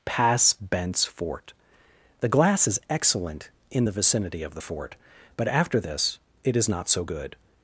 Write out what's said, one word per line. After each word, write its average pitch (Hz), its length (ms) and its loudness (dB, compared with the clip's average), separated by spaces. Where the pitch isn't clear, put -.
Pass 117 480 4
Bent's 92 520 -2
Fort. - 480 -8
The 120 100 0
glass 170 380 4
is - 120 -2
excellent 87 600 -2
in 123 140 2
the 107 80 2
vicinity 95 500 0
of 76 120 -8
the 80 80 -10
fort, 78 360 -8
but 117 120 -2
after 135 320 2
this 80 400 -4
it 127 140 2
is 113 120 2
not 92 200 -2
so 90 160 0
good. 80 340 -8